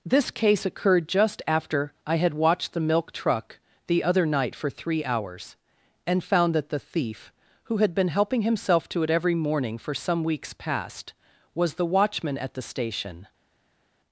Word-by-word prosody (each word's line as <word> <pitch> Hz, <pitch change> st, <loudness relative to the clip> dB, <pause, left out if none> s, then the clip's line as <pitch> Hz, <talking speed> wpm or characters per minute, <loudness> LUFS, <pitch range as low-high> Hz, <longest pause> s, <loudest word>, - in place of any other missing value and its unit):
This 275 Hz, +1 st, +3 dB
case 210 Hz, -3 st, +3 dB
occurred 185 Hz, -3 st, +2 dB
just 205 Hz, +4 st, +2 dB
after 155 Hz, -2 st, 0 dB
I 160 Hz, -, +2 dB
had 170 Hz, 0 st, +2 dB
watched 160 Hz, +3 st, +2 dB
the 170 Hz, -, -2 dB
milk 160 Hz, +1 st, +1 dB
truck -, -, -2 dB, 0.3 s
the 170 Hz, 0 st, +2 dB
other 180 Hz, 0 st, +3 dB
night 140 Hz, -5 st, 0 dB
for 145 Hz, -, -3 dB
three 160 Hz, 0 st, -3 dB
hours, 105 Hz, -7 st, -5 dB, 0.5 s
and 180 Hz, 0 st, +1 dB
found 175 Hz, -4 st, +3 dB
that 150 Hz, -2 st, 0 dB
the 145 Hz, -, -2 dB
thief 120 Hz, -8 st, -5 dB, 0.3 s
who 225 Hz, -1 st, -2 dB
had 210 Hz, -4 st, +3 dB
been 190 Hz, +1 st, +2 dB
helping 205 Hz, +7 st, +1 dB
himself 200 Hz, -6 st, +2 dB
to 170 Hz, -, -1 dB
it 160 Hz, -, 0 dB
every 170 Hz, +1 st, +2 dB
morning 150 Hz, -8 st, -1 dB
for 150 Hz, -, -6 dB
some 165 Hz, +5 st, -1 dB
weeks 160 Hz, -2 st, -3 dB
past -, -, -6 dB, 0.4 s
was 170 Hz, -2 st, 0 dB
the 180 Hz, -, 0 dB
watchman 175 Hz, -6 st, +1 dB
at 130 Hz, 0 st, -7 dB
the 130 Hz, -, -6 dB
station." 100 Hz, -6 st, -6 dB
165 Hz, 175 wpm, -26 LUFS, 145-180 Hz, 0.5 s, This